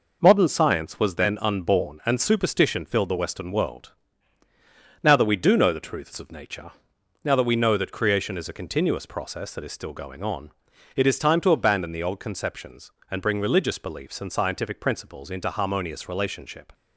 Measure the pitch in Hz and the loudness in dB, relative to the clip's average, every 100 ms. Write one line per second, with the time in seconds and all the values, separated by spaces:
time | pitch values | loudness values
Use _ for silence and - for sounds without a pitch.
0 | _ _ 170 202 170 - 156 85 82 - | _ _ 6 8 4 4 2 2 -2 0
1 | 104 87 104 104 104 101 87 95 73 73 | 0 2 0 2 0 0 2 2 2 -4
2 | - 123 - - 170 - 147 95 80 117 | -2 -2 2 0 0 0 0 0 -2 -2
3 | 92 90 87 - 87 104 80 60 - _ | 0 -2 -2 -6 -4 -2 -2 -6 -20 _
4 | _ _ _ _ _ _ _ _ _ _ | _ _ _ _ _ _ _ _ _ _
5 | 151 139 107 104 151 226 95 80 - 82 | 4 6 6 4 4 4 4 2 -6 -12
6 | 71 - 73 76 71 - 85 - _ _ | -10 -14 -14 -16 -14 -14 -16 -20 _ _
7 | _ _ 147 135 120 117 117 104 95 - | _ _ 0 2 4 4 4 2 0 0
8 | 110 101 - 92 82 - - 151 180 82 | 2 2 -2 -6 -8 -10 -4 -2 0 -2
9 | - - 69 85 98 - 76 - 78 73 | -4 -8 -8 -10 -8 -10 -12 -10 -10 -10
10 | 71 71 104 78 73 _ _ _ _ - | -12 -8 -6 -6 -10 _ _ _ _ 0
11 | 135 - 151 165 190 143 107 98 82 82 | 2 4 2 4 4 4 2 2 -2 -4
12 | 87 98 113 98 90 - 71 62 - _ | -4 -4 -8 -6 -6 -8 -16 -18 -20 _
13 | _ 95 107 104 104 165 147 - - 76 | _ -2 0 0 2 2 0 -6 -8 -10
14 | 69 - 98 - 95 95 110 104 135 117 | -12 -10 -6 -2 -2 -2 -6 -4 -4 -4
15 | - 71 71 92 92 92 98 98 87 69 | -8 -14 -8 -6 -4 -2 -2 -2 -4 -8
16 | - 90 101 - 69 73 - _ _ | -8 -4 -4 -6 -14 -16 -20 _ _